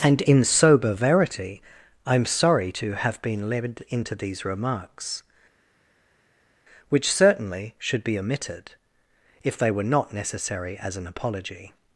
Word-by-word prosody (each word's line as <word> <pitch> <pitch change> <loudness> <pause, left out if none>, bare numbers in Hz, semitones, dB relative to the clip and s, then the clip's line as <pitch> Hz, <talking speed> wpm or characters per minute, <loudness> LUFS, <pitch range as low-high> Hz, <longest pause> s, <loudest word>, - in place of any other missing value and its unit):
And 140 -2 +5
in 140 -4 +6
sober 140 -7 +6
verity, 120 - +1 0.5
I 130 - +2
am 125 -1 +3
sorry 150 - +3
to 105 +1 -5
have 110 +2 -3
been 105 -2 -5
led 120 -1 -5
into 120 -3 -5
these 100 -3 -8
remarks, 100 +1 -6 1.7
which 140 -1 +3
certainly 110 - +3
should 125 -5 -3
be 110 -3 -2
omitted 130 +9 -6 0.7
if - - -3
they 115 -2 +1
were 100 -1 -2
not 135 +1 0
necessary 100 -2 -6
as 95 -2 -8
an 90 -2 -10
apology. 100 0 -8
110 Hz, 135 wpm, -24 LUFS, 100-130 Hz, 1.7 s, in